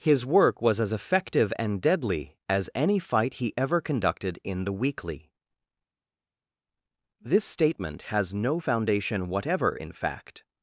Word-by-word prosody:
His 145 -6 +3
work 170 -2 +4
was 115 -2 +3
as 110 -2 0
effective 115 - +1
and 105 -3 -2
deadly - - 0
as 95 -1 +1
any 160 - +2
fight 125 - 0
he 120 -4 -3
ever 165 +6 +1
conducted 100 - -2
in 95 -1 -4
the 100 - -2
Weekly." 95 - -4 1.9
This 205 +6 +3
statement 150 - 0
has 100 -3 0
no 125 +11 -1
foundation 110 - -1
whatever 100 +2 0
in - - -10
fact. - - -7
110 Hz, 135 wpm, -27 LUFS, 100-145 Hz, 1.9 s, work